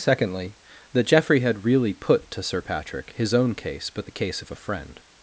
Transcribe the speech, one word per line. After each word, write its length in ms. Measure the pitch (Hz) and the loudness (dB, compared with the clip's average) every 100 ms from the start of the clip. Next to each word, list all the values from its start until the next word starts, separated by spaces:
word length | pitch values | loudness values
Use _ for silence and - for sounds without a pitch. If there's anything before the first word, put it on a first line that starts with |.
Secondly, 560 | - - 107 92 92 - - - - | 2 2 0 -4 -8 -12 -20 -20 -2
that 120 | 127 | 0
Geoffrey 360 | 113 156 151 143 | 6 4 6 2
had 220 | 123 107 | 2 0
really 300 | 107 131 117 | 2 4 2
put 380 | 92 - 123 - | -2 2 2 2
to 100 | - | -10
Sir 180 | - 92 | -6 -6
Patrick 540 | - 82 - 67 - | -4 -6 -6 -10 -10
his 200 | - 113 | -4 0
own 180 | 120 127 | 2 2
case 380 | 107 - 71 - | -2 -8 -8 -8
but 160 | - | -10
the 80 | - | -10
case 280 | - 98 - | -6 -6 -6
of 80 | - | -10
a 60 | |
friend. 460 | - - 95 60 - _ _ | -12 -8 -8 -8 -20 _ _